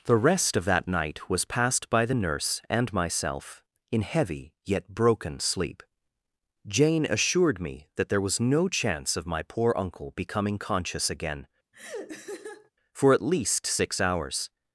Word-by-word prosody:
The 120 - +5
rest 155 - +4
of 100 - -1
that 90 -4 +2
night 80 -5 -3
was 90 -2 +1
passed 125 0 +1
by 115 0 +4
the 130 - 0
nurse 85 - -1
and 110 0 0
myself 85 -3 -3 0.3
in 115 - +1
heavy 75 -7 -3
yet - - -3
broken 100 - 0
sleep. - - -2 0.8
Jane 150 +8 +3
assured 140 - +3
me 70 -7 -10
that - - -1
there 100 -1 +1
was 100 +1 +1
no 150 +10 +2
chance 85 - 0
of - - -6
my - - -4
poor 115 +1 0
uncle 90 -6 -6
becoming 105 -1 -3
conscious 95 -4 -2
again, 75 -3 -7 1.4
for 135 -1 +5
at - - +3
least - - +1
six - - 0
hours. 85 -8 -1
105 Hz, 150 wpm, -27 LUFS, 85-120 Hz, 1.4 s, The